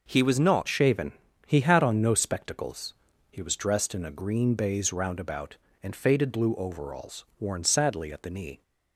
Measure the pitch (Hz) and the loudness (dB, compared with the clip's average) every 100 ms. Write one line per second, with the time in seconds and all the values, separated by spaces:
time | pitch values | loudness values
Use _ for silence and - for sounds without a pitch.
0 | - 131 127 127 170 135 - - 139 110 | 2 2 4 4 4 4 0 2 2 2
1 | 71 - _ _ _ 147 139 170 139 110 | -4 -10 _ _ _ 2 6 4 6 4
2 | 113 107 - 98 - - 64 - - _ | 4 2 0 -4 -6 -10 -10 -10 -16 _
3 | _ _ _ - 85 - 101 104 - 98 | _ _ _ -12 -6 -2 0 0 0 -4
4 | 82 73 95 113 123 113 104 101 95 90 | -6 -6 -2 0 2 2 0 0 -2 -2
5 | 92 90 - 73 73 - _ _ 95 - | -4 -4 -6 -8 -8 -16 _ _ -12 -2
6 | 127 139 139 113 113 110 92 82 71 65 | 2 2 0 0 -2 0 -6 -6 -10 -10
7 | - - - _ 101 92 85 - 147 92 | -12 -16 -20 _ -6 -2 0 2 2 -2
8 | 78 73 87 92 80 65 _ _ _ | -8 -10 -10 -8 -10 -12 _ _ _